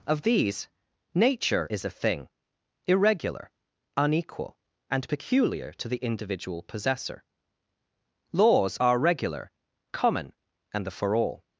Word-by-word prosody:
Of 150 0 0
these, 205 - +2 0.5
nature 240 +7 +3
is - - -4
a - - -1
thing - - -2 0.6
irregular, 190 +1 +2 0.5
unequal, 150 +3 0 0.3
and 135 -1 -1
peculiar 245 - 0
to 115 - -7
the 125 - -1
individual 100 -8 -5
possessor; 125 +8 -3 1.1
laws 95 - +5
are 125 -1 +4
regular, 135 - 0 0.4
common, - - 0 0.4
and 105 -3 -3
the 95 - -5
for 100 +2 -1
all. 115 - -1
130 Hz, 115 wpm, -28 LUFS, 105-170 Hz, 1.1 s, laws